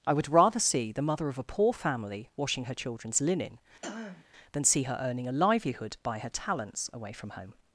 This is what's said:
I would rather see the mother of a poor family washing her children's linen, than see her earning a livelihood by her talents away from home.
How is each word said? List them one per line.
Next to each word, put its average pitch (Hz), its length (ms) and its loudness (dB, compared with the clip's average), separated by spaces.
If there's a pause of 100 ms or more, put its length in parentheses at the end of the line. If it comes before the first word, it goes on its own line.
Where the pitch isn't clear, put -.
I 147 60 4
would 143 160 0
rather 185 300 8
see 120 320 2
the 135 120 -2
mother 151 260 0
of 131 80 -6
a 135 60 -6
poor 220 300 2
family 110 640 -4
washing 135 300 -2
her 131 80 -6
children's 113 480 -4
linen, 143 380 0 (920)
than 143 120 -4
see 139 180 4
her 127 180 -4
earning 123 280 -4
a 127 40 -4
livelihood 151 720 0
by 110 160 -4
her 113 120 -8
talents - 640 -6
away 110 180 -10
from 107 200 -10
home. 95 240 -14 (180)